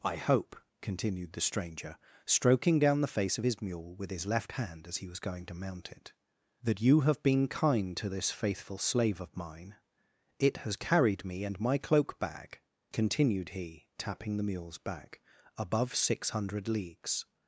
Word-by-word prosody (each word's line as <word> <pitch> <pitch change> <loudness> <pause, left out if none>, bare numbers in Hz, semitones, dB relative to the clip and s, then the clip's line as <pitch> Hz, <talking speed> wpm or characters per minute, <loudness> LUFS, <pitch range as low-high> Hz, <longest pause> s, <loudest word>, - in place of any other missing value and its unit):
I - - -1
hope, - - +1 0.3
continued 95 -3 -4
the - - -7
stranger, 85 -6 -2 0.3
stroking 130 +6 +6
down 145 0 +5
the 140 -2 -1
face 100 -2 +1
of 115 - -3
his 125 -4 +1
mule 90 -3 -8
with 100 0 -8
his 95 0 -5
left 110 -3 -1
hand 85 -10 -6
as 85 - -3
he 95 - -10
was 90 +2 -8
going 90 -3 -7
to 95 - -10
mount 90 0 -9
it, - - -18 0.5
that 110 -3 0
you 135 +6 +8
have 150 -1 +3
been 135 -1 +5
kind 110 - +1
to 105 - -2
this 95 -1 0
faithful 100 -2 -4
slave 110 -7 +2
of 90 - -11
mine, 85 +4 -11 0.6
it 140 0 +3
has 105 -2 -4
carried 115 - +3
me 95 +1 -6
and 100 -2 -5
my 125 +6 +2
cloak 150 +1 +2
bag, - - -7 0.3
continued 110 - +2
he, 85 -4 -10
tapping 105 -1 -5
the 105 - -2
mule's 85 -5 -5
back, - - -10 0.4
above 120 +7 -1
six - - +2
hundred 105 -2 -4
leagues. 100 -7 -2
100 Hz, 180 wpm, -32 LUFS, 90-120 Hz, 0.6 s, you